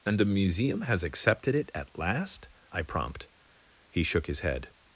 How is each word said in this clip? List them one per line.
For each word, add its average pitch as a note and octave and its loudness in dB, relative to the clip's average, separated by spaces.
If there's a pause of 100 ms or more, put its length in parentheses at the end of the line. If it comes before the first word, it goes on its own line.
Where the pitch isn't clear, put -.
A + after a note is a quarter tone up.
"And G#2 2
the G#2+ 6
Museum G2 2
has A2 0
accepted A2 0
it C#3+ 0
at C#2+ -8
last?" A#2 -2 (220)
I F2+ -4
prompt. - -4 (640)
He E2+ 0
shook D#2+ 2
his D2 -2
head. C2+ -2 (280)